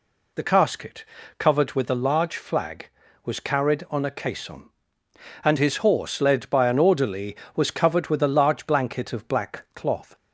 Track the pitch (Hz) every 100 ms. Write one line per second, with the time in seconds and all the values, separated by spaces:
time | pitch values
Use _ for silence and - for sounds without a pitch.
0 | _ _ _ - - 190 151 - - -
1 | - - - _ 160 143 139 135 127 127
2 | 131 156 170 - - 151 80 82 - _
3 | _ _ - 113 - 139 147 151 - 147
4 | 139 - 139 98 - 71 - _ _ _
5 | _ _ - - - 151 143 - 220 135
6 | 80 - 139 135 - 139 123 127 175 165
7 | 123 95 101 - - - 147 - 170 170
8 | - 151 143 143 143 151 - 147 123 -
9 | 120 113 _ 127 104 - _ - 151 98
10 | - _ _